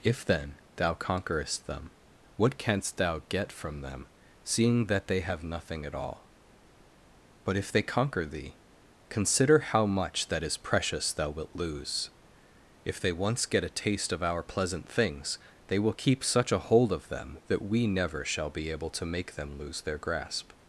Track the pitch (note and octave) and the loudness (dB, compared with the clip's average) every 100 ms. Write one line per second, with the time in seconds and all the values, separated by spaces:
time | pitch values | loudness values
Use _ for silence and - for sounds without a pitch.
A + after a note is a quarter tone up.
0 | A2 A#2+ - E2+ C#2+ D2 - - E2+ E2 | 2 0 2 0 0 -12 -18 0 0 2
1 | - F#2 - D#2+ C#2 - - C#2+ D2 - | 0 0 0 -2 -2 -6 -6 -8 -10 -18
2 | - - - - G#2+ - - G2+ - - | -20 -20 -16 2 2 4 0 0 0 0
3 | F2+ E2 - F2+ G2+ - E2 D2 C2+ C2 | 0 0 -2 -2 -2 -6 -8 -8 -8 -10
4 | - - - - - - A#2 A#2+ G#2 G2 | -14 -20 -20 -16 -4 2 4 4 2 0
5 | - F#2+ E2+ E2+ E2 D#2+ - E2 C#2+ C#2+ | 2 -2 0 -4 -4 -8 -8 -8 -6 -6
6 | C#2 - - - - - - - - - | -6 -8 -18 -20 -20 -20 -20 -20 -20 -20
7 | - - - - - G2 - A2 - - | -20 -20 -20 -6 -2 -2 2 0 2 0
8 | C#3 F#2 D#2 D2 C#2 - - - - - | 0 -2 -4 -8 -12 -16 -20 -20 -20 -20
9 | - - G2 - C3+ D3+ - A2+ G#2 G2 | -6 -2 0 4 6 6 6 2 4 2
10 | E2+ - - E2+ D#2 - - G2+ - D#2 | 0 -4 -2 -2 -2 -6 2 2 2 -2
11 | - - D2+ D2+ D2+ - E2+ C#2+ B1+ - | -2 -2 -4 -4 -8 -4 -4 -4 -6 -6
12 | - - - - - - - - - - | -6 -12 -20 -20 -20 -20 -20 -10 -8 -2
13 | F#2+ E2+ G2 B2 - G#2 F2+ - A2 G2+ | -2 0 0 0 2 0 0 -2 0 0
14 | - E2 F2 E2+ - - F#2 F2 - - | -2 -2 0 -2 -4 -2 -2 -2 -4 0
15 | G#2 C#2+ - - - - - F#2+ A2 - | 0 0 -8 -8 -12 -20 -2 2 2 2
16 | C#3 B2+ - B2 A#2+ G2 - A2+ A#2+ E2 | 2 2 2 2 2 0 6 6 6 0
17 | - C2 - D2 - F#2+ G2 A2+ A2+ F#2 | -4 -10 -8 -14 -2 0 2 2 2 2
18 | F2 D2+ D2 - D2+ D#2+ D#2+ D#2 D#2+ - | 0 -2 -4 -4 -4 -4 -4 -4 -4 -4
19 | E2+ F2 - - C#2+ C#2+ D2 - - D2+ | -4 -4 -4 -8 -8 -8 -8 -6 -6 -4
20 | - D#2+ F2 - - - | -2 -4 -4 -8 -8 -20